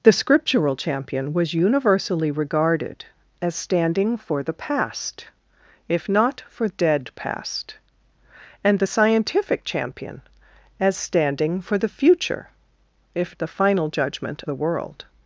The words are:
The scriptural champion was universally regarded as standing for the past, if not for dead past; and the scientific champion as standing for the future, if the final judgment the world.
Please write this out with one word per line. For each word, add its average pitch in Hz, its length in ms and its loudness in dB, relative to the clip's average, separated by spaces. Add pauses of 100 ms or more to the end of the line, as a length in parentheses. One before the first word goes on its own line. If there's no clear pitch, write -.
The 226 80 10
scriptural 202 640 2
champion 139 560 -4
was 170 220 0
universally 190 760 2
regarded 156 720 -2 (340)
as 175 140 -2
standing 190 640 0
for 147 240 -4
the 160 120 -6
past, - 720 -6 (600)
if 170 220 -2
not 220 400 2
for - 180 -4
dead 151 500 0
past; - 600 -10 (840)
and 202 180 4
the 196 60 2
scientific 226 760 2
champion 127 600 -8 (580)
as 190 160 2
standing 156 640 0
for 202 180 -2
the 214 80 0
future, - 640 2 (640)
if 175 240 -4
the 165 80 -2
final 196 440 2
judgment 143 560 -4
the 147 80 -4
world. 151 540 -4 (180)